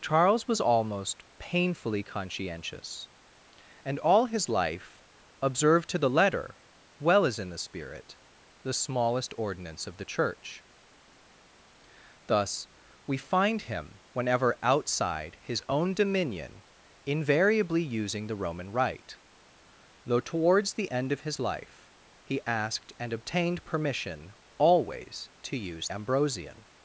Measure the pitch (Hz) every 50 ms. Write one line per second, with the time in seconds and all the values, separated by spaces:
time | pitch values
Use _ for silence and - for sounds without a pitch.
0 | - - 156 160 175 190 214 240 - - 233 - - 117 120 113 110 110 104 98
1 | 95 - - - - - - - - - - 180 180 180 175 - - 117 107 104
2 | 104 - - 104 95 92 - - 95 90 85 82 - - - - - - - -
3 | - - - - - - - - - - - - - - - - - 135 135 139
4 | - 156 185 214 254 233 220 214 - - 113 98 87 80 82 90 - - - -
5 | - - - - - - - - 135 135 131 - 151 151 160 170 165 - - 165
6 | 147 127 127 156 190 196 - 92 - - - - - - - - - - - -
7 | 139 160 180 208 185 135 104 113 98 92 85 82 - - - 87 73 65 73 67
8 | - - - - - - - - - - - - - 131 127 - - - 131 127
9 | 117 117 120 127 123 - - - 110 104 95 87 87 82 80 - - 101 85 -
10 | 98 - - - 156 113 - - - - - - - - - - - - - -
11 | - - - - - - - - - - - - - - - - - - - -
12 | - - - - - - 110 104 101 98 - - - - - - - - - -
13 | - - 139 131 - - 185 185 196 214 226 208 - - 107 85 76 - - -
14 | - - - 123 123 127 127 123 131 120 - - - 120 135 151 131 - - -
15 | 110 90 80 78 78 82 - - - - 120 117 - - 135 147 170 185 190 202
16 | 202 196 196 190 180 135 101 82 69 58 - 101 - - - - - - - -
17 | - 139 143 156 151 139 143 156 185 208 220 220 202 165 165 165 175 143 117 110
18 | 107 98 - 104 107 107 110 98 95 85 82 87 90 98 101 123 127 107 82 -
19 | - - - - _ - - - - - - - - - - - - - - -
20 | - 117 120 120 - - - 165 160 170 185 202 202 202 - - 202 - - 127
21 | 131 131 143 139 - 156 147 - 127 104 82 - - - - - - - - -
22 | - - - - - - 131 - - 120 117 110 107 110 - - - - - -
23 | 120 117 113 110 - - - 175 170 175 180 165 - - - 156 156 143 131 -
24 | - 98 82 76 76 90 - - - - - - 143 170 180 170 120 90 65 62
25 | 62 - - - - - - - - - 143 127 101 90 82 82 80 - 92 104
26 | 104 117 131 139 147 147 127 98 78 69 65 - - - - -